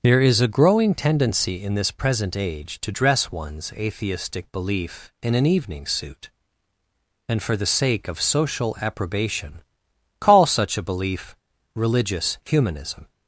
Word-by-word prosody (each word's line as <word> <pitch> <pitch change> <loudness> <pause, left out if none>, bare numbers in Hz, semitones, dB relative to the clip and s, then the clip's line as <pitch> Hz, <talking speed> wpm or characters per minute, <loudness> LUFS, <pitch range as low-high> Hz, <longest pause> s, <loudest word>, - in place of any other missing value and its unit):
There 125 +1 +6
is 125 -3 +5
a 125 - +5
growing 190 - +4
tendency 125 - +1
in 100 0 -4
this 100 -1 0
present 110 -9 -2
age 85 -4 -6
to 110 - -5
dress 130 +3 +2
one's 75 0 -9
atheistic 100 -4 -6
belief 95 -2 -5
in 120 0 -1
an 125 +3 +3
evening 115 - -1
suit, - - -5 1.0
and 110 -3 -2
for 115 - -1
the 100 -1 -4
sake 115 0 +2
of 90 -4 -8
social 140 -7 +1
approbation 100 -5 -4 0.6
call 200 -4 +8
such 110 -6 +1
a 105 - -4
belief 95 +1 -5 0.4
"religious 115 -6 0
humanism." 85 - -2
105 Hz, 140 wpm, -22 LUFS, 90-125 Hz, 1.0 s, call